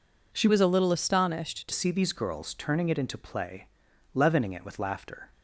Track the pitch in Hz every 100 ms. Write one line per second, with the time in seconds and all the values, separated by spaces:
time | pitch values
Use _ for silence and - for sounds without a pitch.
0 | _ _ _ - 214 208 185 185 185 175
1 | - 190 185 156 165 - - - 180 180
2 | 185 - 101 78 80 - - 151 170 147
3 | 131 - - 107 90 92 - _ _ _
4 | _ 127 151 160 104 90 90 - 98 98
5 | - - - _